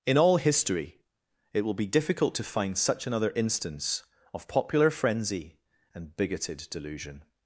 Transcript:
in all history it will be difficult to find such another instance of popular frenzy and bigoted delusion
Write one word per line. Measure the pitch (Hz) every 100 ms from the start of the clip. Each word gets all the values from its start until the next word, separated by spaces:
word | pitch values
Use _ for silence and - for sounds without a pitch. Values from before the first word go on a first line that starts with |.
in | - 139
all | 175 180
history | 151 143 - 87 76 - _ _ _ _ _
it | 107
will | 107
be | 101
difficult | 101 147 151 180 147
to | -
find | 110 110 98
such | 92 - -
another | - 117 110
instance | 117 113 - 85 73 - - _ _ _
of | - -
popular | 135 - 151 156
frenzy | 147 120 110 104 95 80 _ _ _ _
and | 90 80 78
bigoted | 98 90 - 76 -
delusion | 82 73 76 73 71 - _